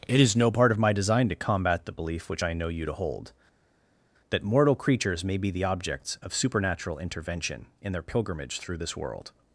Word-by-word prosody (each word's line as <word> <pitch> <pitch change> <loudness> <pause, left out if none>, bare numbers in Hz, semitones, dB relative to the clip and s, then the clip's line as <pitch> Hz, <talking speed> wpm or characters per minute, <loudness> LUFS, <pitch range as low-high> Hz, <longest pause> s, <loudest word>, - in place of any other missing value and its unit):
"It 130 +1 +4
is 130 -6 +8
no 120 0 +6
part 120 +2 +6
of 110 - +1
my 110 -1 +5
design 110 +5 +3
to - - -3
combat 95 -5 0
the - - -9
belief 80 +2 -7
which - - -4
I 85 -2 0
know 85 0 -3
you 80 -1 -5
to 75 - -4
hold, - - -6 1.0
that - - +1
mortal 140 +7 +5
creatures 100 - +1
may 95 0 -1
be 100 0 -2
the 90 +1 -3
objects 95 -2 -3
of - - -10
supernatural 100 -9 0
intervention 85 -2 -6
in 100 - -5
their 90 -2 -4
pilgrimage 95 -12 -4
through 90 -2 -8
this 85 -1 -5
world. - - -9
95 Hz, 210 wpm, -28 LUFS, 85-110 Hz, 1.0 s, is